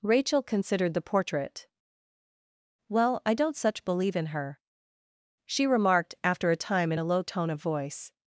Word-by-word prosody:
Rachel 265 +6 +3
considered 195 -6 -1
the 175 - -1
portrait. 190 - -2 1.2
"Well, 230 +2 +2
I 220 - +4
don't 300 +4 0
such 220 -2 -1
believe 185 +1 -1
in 165 -2 -1
her," 145 -2 -7 0.9
she 275 - +1
remarked 190 -9 +3
after 180 -1 +2
a 165 - +3
time 175 -2 0
in 160 - -1
a 165 - -2
low 180 +2 +1
tone 170 -2 -3
of 150 -1 -5
voice. 150 -3 -5
185 Hz, 160 wpm, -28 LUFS, 165-220 Hz, 1.2 s, I